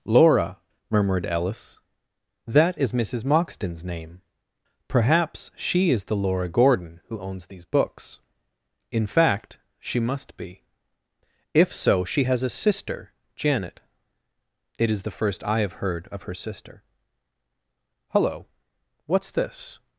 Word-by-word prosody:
"Laura!" -, -, +6 dB, 0.3 s
murmured 100 Hz, -4 st, +2 dB
Ellis. 85 Hz, +5 st, -3 dB, 0.7 s
"That 155 Hz, +9 st, +5 dB
is 135 Hz, -5 st, 0 dB
Missus 120 Hz, -1 st, -2 dB
Moxton's 130 Hz, -, 0 dB
name. 85 Hz, 0 st, -9 dB, 0.6 s
Perhaps 155 Hz, +8 st, +2 dB
she 180 Hz, 0 st, +2 dB
is 105 Hz, -6 st, +1 dB
the 110 Hz, -, -1 dB
Laura 95 Hz, -3 st, -1 dB
Gordon 90 Hz, -6 st, +3 dB
who 110 Hz, -2 st, -7 dB
owns 95 Hz, -1 st, -8 dB
these 90 Hz, -3 st, -16 dB
books. -, -, -2 dB, 0.7 s
In 110 Hz, -2 st, 0 dB
fact, 105 Hz, -2 st, +2 dB, 0.2 s
she 125 Hz, -, -2 dB
must 130 Hz, +4 st, -3 dB
be. 90 Hz, +1 st, -11 dB, 0.9 s
If -, -, +5 dB
so, 90 Hz, -, +2 dB
she 135 Hz, +10 st, +1 dB
has 130 Hz, -1 st, +1 dB
a 130 Hz, -, 0 dB
sister 205 Hz, -, -2 dB, 0.2 s
Janet; 130 Hz, -12 st, -1 dB, 1.0 s
it 115 Hz, -1 st, +2 dB
is 105 Hz, -3 st, -1 dB
the -, -, -6 dB
first 105 Hz, -3 st, -2 dB
I 110 Hz, +2 st, +1 dB
have 100 Hz, -2 st, -3 dB
heard 90 Hz, -1 st, -3 dB
of 100 Hz, -2 st, -10 dB
her 90 Hz, -, -8 dB
sister. 100 Hz, +2 st, -10 dB, 1.3 s
Hullo, -, -, +1 dB, 0.6 s
what's -, -, 0 dB
this?" -, -, -5 dB
105 Hz, 130 wpm, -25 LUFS, 90-130 Hz, 1.3 s, Laura